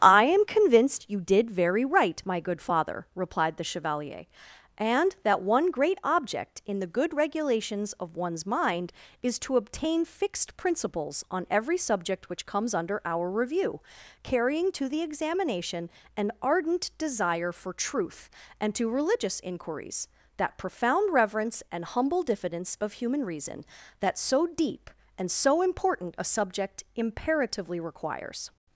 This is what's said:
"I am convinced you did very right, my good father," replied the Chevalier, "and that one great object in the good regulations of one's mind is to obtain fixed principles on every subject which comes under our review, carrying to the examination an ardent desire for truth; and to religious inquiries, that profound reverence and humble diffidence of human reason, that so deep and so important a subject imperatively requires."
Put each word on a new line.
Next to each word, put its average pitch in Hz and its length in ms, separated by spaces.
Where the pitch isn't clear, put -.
"I 202 220
am 370 220
convinced 269 680
you 202 100
did 202 300
very 185 340
right, 269 400
my 185 140
good 175 200
father," - 540
replied 165 440
the 170 60
Chevalier, 151 640
"and 254 460
that 202 220
one 247 260
great 320 340
object 269 640
in 202 140
the 190 80
good 277 260
regulations 269 800
of 165 220
one's 170 280
mind 196 500
is 247 180
to 262 180
obtain 320 460
fixed - 540
principles 175 720
on 185 220
every 240 260
subject 190 520
which - 180
comes 214 260
under 175 320
our 170 240
review, 240 500
carrying 285 480
to 277 180
the 302 140
examination 302 840
an 208 140
ardent 330 560
desire 175 540
for 180 200
truth; - 560
and 214 140
to 226 160
religious 285 520
inquiries, - 680
that - 200
profound 320 560
reverence 220 480
and 170 140
humble 285 380
diffidence 180 580
of 208 120
human 254 300
reason, 165 400
that - 180
so 302 300
deep 311 420
and 185 100
so 294 320
important 370 560
a 175 60
subject 196 640
imperatively 226 840
requires." - 680